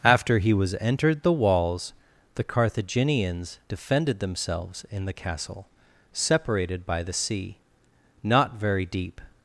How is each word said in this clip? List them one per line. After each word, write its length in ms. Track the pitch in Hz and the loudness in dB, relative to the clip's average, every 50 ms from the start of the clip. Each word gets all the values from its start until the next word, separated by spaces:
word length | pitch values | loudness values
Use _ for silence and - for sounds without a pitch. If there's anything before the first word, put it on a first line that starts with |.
| - | 8
After 360 | 117 123 120 - - 120 107 | 8 6 6 6 2 2 2
he 140 | 92 110 107 | 4 2 2
was 220 | 98 98 90 95 - | 2 2 0 -2 -2
entered 420 | 101 117 131 135 - 156 160 147 | 0 -2 0 2 2 0 0 2
the 100 | - 175 | 0 0
walls, 600 | 170 151 113 101 92 87 87 85 90 90 - - - _ _ _ _ _ _ _ _ | 2 4 4 4 4 4 2 0 -2 -4 -8 -12 -16 _ _ _ _ _ _ _ _
the 80 | - - | -6 -6
Carthaginians 1160 | - - 123 117 107 - - 98 90 - 123 131 147 151 127 98 90 87 87 87 87 - _ _ | -2 0 2 2 2 0 -4 -6 -2 0 0 2 2 2 0 0 0 -2 -4 -8 -10 -12 _ _
defended 520 | _ 104 92 - - 135 143 165 147 117 98 | _ -10 -10 -2 0 0 2 2 0 -2 -2
themselves 680 | 104 92 92 - - - 87 85 85 92 95 - - _ | -4 -4 -4 -4 -4 -4 -4 -4 -6 -8 -14 -16 -14 _
in 140 | 101 98 95 | -8 -6 -6
the 80 | 95 92 | -6 -6
castle, 540 | - - 92 85 73 - - 87 98 95 _ _ _ _ _ _ _ _ _ | -6 -6 -6 -6 -6 -8 -12 -12 -14 -16 _ _ _ _ _ _ _ _ _
separated 760 | _ - - - 160 160 - - 110 98 90 85 92 87 92 | _ -6 0 2 2 2 2 0 0 0 0 -2 -4 -6 -4
by 160 | - 87 85 | -4 -4 -2
the 120 | 85 92 90 | -2 -4 -4
sea, 440 | - - - 110 98 92 95 92 _ _ _ _ _ _ _ _ _ _ _ _ _ | -4 -4 -4 -4 -6 -6 -10 -14 _ _ _ _ _ _ _ _ _ _ _ _ _
not 380 | - 107 117 135 139 - 120 107 | 0 2 4 4 4 2 -2 -4
very 260 | 104 104 98 95 92 | -2 0 0 0 -2
deep. 360 | 87 - 92 90 90 - - - - _ _ | -2 -4 -4 -4 -6 -10 -16 -20 -20 _ _